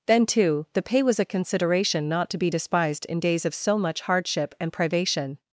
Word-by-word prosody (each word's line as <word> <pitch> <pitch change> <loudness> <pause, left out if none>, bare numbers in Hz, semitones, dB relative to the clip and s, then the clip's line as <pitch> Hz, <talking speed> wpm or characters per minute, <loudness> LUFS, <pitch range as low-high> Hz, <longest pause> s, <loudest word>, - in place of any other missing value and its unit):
Then 230 +1 +6
too, 165 -10 +2
the 190 - +1
pay 255 +8 +1
was 245 -4 +2
a 205 - +3
consideration 180 -4 0
not 170 +2 -1
to 195 - -3
be 180 -1 +1
despised 165 -2 -1
in 170 - -4
days 170 -1 0
of 160 -3 -2
so 205 +7 0
much 165 -6 -2
hardship 180 -5 -1
and 165 -2 -4
privation. 165 -5 -1
175 Hz, 205 wpm, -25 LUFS, 165-190 Hz, -, Then